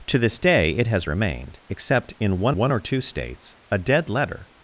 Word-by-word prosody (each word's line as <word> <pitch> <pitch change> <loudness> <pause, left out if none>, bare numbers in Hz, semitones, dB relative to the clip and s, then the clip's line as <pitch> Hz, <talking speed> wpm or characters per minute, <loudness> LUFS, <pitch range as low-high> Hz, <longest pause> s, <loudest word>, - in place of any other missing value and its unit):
To 140 - +3
this 115 -3 +1
day 180 -2 +5
it 120 0 0
has 95 -7 0
remained, 80 - -4
except - - -1
in 95 -4 0
one 125 +8 +1
one 130 +2 +1
or 125 -7 +1
two 130 +5 -2
states, 60 - -7
a 100 - +1
dead 90 - +1
letter. - - -3
110 Hz, 205 wpm, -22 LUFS, 90-130 Hz, -, day